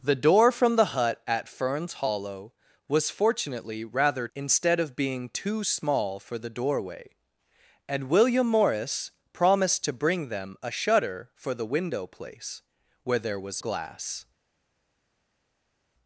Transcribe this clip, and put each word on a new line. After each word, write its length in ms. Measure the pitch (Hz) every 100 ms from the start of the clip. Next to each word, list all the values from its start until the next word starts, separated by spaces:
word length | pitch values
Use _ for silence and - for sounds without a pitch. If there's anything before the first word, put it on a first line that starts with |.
The 120 | 139
door 360 | 135 143 196 233
from 260 | - 240 226
the 180 | 185
hut 260 | 139 120 113 -
at 200 | 117 -
Fern's 460 | - 131 143 170
Hollow 600 | - 123 104 101 98 107 _ _ _ -
was 240 | 151 -
fortunately 760 | - 214 226 - 123 110 110
rather 420 | 113 123 147 131 120 139
instead 440 | 139 - 170 170
of 160 | 156 131
being 320 | 135 127 123
too 340 | - 202 220
small 560 | 208 - 147 135 101 98
for 180 | - 117
the 140 | 117
doorway; 640 | 113 131 135 92 85 82 _ _ _ _ _ _ _ -
and 220 | 139 131
William 360 | 170 254 247 240
Morris 640 | 220 180 107 123 - - _ _
promised 500 | - 175 196 185 - -
to 140 | 127
bring 280 | 151 180 139
them 280 | 104 95 95
a 80 | 120
shutter 600 | - - 220 117 92 107
for 220 | _ 139 117
the 100 | 110
window 400 | 147 180 107 92
place, 560 | - 62 113 - - _ _ _ _
where 160 | 123 123
there 220 | 110 101
was 240 | 98 98
glass. 680 | 117 92 78 - - - - _ _ _ _ _ _ _ _ _ _ _ _ _ _ _ _ _